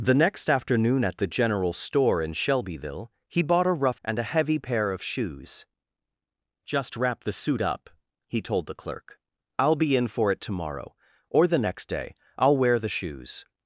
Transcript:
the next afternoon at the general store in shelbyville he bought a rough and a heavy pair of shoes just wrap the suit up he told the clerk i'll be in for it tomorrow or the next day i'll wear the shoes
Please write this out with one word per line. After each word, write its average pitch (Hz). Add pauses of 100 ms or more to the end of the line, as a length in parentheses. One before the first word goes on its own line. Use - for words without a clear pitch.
the 127
next 156
afternoon 127
at 90
the 98
general 101
store 110
in 80
shelbyville 85 (180)
he 170
bought 175
a 175
rough 127
and 110
a 113
heavy 156
pair 113
of 95
shoes 78 (960)
just 139
wrap 123
the 104
suit 127
up 87 (360)
he 117
told 95
the 80
clerk - (400)
i'll 147
be 143
in 123
for 107
it 95
tomorrow 80 (340)
or 156
the 165
next -
day 73 (240)
i'll 143
wear 123
the 104
shoes 69 (220)